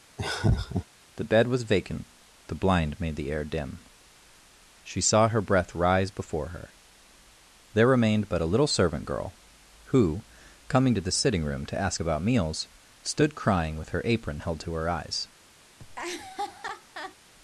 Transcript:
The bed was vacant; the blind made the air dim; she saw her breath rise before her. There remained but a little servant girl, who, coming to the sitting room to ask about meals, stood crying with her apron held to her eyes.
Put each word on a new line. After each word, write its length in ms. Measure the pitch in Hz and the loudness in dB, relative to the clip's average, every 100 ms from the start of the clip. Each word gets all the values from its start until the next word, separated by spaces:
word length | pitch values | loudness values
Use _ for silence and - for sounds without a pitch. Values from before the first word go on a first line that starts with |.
| - - - - - - - - - _ - - | -20 -10 -6 0 2 2 -2 -6 -6 _ -20 -10
The 80 | |
bed 240 | 113 110 120 | 2 4 4
was 140 | 127 | 0
vacant; 440 | 113 98 - - - - - - - | 2 0 0 -10 -10 -18 -20 -20 -10
the 80 | |
blind 440 | 78 95 90 78 73 | 0 2 4 2 -2
made 160 | 82 76 | -4 -4
the 140 | 71 | -4
air 120 | 78 | -4
dim; 420 | 76 78 71 - - - - - - - _ - - - | -4 -6 -6 -10 -18 -20 -20 -20 -20 -20 _ -20 -20 -20
she 200 | - 98 | -10 -2
saw 260 | - 107 110 | 2 4 4
her 140 | 110 | 2
breath 340 | 92 98 87 | 2 2 2
rise 340 | 82 87 92 95 | 0 2 2 0
before 400 | - - 80 76 | -6 -6 -6 -6
her. 240 | 85 - - - - - - - - - - - | -10 -16 -20 -20 -20 -20 -20 -20 -20 -20 -20 -2
There 160 | 107 120 | 4 6
remained 400 | 127 110 107 101 | 6 4 2 0
but 120 | 87 | 0
a 80 | 80 | 2
little 180 | 110 147 | 2 2
servant 400 | - 90 76 - | 2 2 0 -6
girl, 300 | 58 - - - - - - | -6 -6 -12 -20 -20 -20 -20
who, 380 | - 135 90 85 - - - - - | 0 4 4 0 -8 -20 -20 -20 -2
coming 260 | 131 131 | 2 4
to 60 | 104 | 2
the 100 | 90 | 0
sitting 320 | - 143 95 | 0 2 0
room 220 | 76 69 71 | -2 -4 -6
to 120 | - | -4
ask 220 | 95 - | -4 -2
about 240 | 82 78 | -2 0
meals, 460 | 98 123 80 78 - - - - | 2 0 0 -4 -10 -16 -20 -12
stood 340 | - - 151 | -8 0 0
crying 440 | - - 92 80 78 | 0 0 0 0 -6
with 100 | 78 | -6
her 140 | 85 | -4
apron 360 | - 113 - 73 | 0 -2 -2 -8
held 220 | - 80 | -6 -6
to 120 | - | -6
her 160 | 82 82 | -4 -4
eyes. 380 | 82 - - - - - - - - - - 320 339 381 381 403 - 440 415 - 339 349 - - - | -4 -6 -8 -10 -16 -20 -20 -20 -20 -18 -12 -10 -10 -12 -10 -10 -10 -12 -12 -14 -14 -14 -16 -20 -20